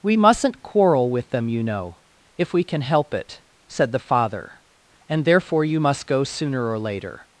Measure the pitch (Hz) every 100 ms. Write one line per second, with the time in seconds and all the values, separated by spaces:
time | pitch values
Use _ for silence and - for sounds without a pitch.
0 | 202 220 208 233 269 - - 208 190 143
1 | 123 123 - 123 117 117 113 104 90 85
2 | _ _ _ - 175 175 175 156 131 156
3 | 147 101 - - _ _ _ - 135 127
4 | - 123 113 98 - - _ _ _ _
5 | - 156 156 180 - 160 156 156 147 139
6 | - 135 135 - 151 131 117 110 110 98
7 | 95 - - _